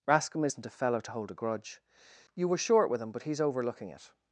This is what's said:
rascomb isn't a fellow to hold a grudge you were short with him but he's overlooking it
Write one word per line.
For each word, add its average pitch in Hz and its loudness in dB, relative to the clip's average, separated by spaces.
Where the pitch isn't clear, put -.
rascomb 151 4
isn't 131 -4
a 117 -8
fellow 120 0
to 117 -14
hold 110 -8
a - -10
grudge 110 -6
you 180 0
were 175 2
short 220 4
with 117 -2
him 110 -8
but 120 -8
he's 147 -4
overlooking 123 -2
it 69 -18